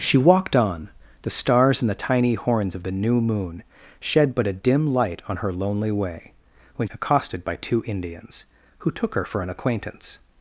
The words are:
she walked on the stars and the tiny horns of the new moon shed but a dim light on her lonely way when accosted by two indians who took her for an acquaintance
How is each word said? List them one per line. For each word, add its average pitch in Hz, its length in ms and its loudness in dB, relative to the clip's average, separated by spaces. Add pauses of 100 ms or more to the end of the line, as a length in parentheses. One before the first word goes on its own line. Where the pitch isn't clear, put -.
she - 160 2
walked 180 380 4
on 95 340 2 (320)
the - 80 -6
stars 131 520 4
and 117 80 2
the 101 40 0
tiny 123 400 0
horns 107 400 0
of 92 80 -8
the 92 100 -4
new 110 300 2
moon 101 400 -2 (380)
shed - 340 2
but 110 140 0
a 98 40 0
dim 131 440 2
light 104 320 0
on 95 100 -4
her 98 160 -2
lonely 104 380 -2
way 98 420 -4 (420)
when 113 140 -4
accosted - 540 -2
by 87 120 -6
two - 300 -2
indians 87 580 -8 (340)
who - 120 -2
took - 240 -4
her 92 100 0
for - 160 -4
an 92 100 -4
acquaintance - 680 -4 (240)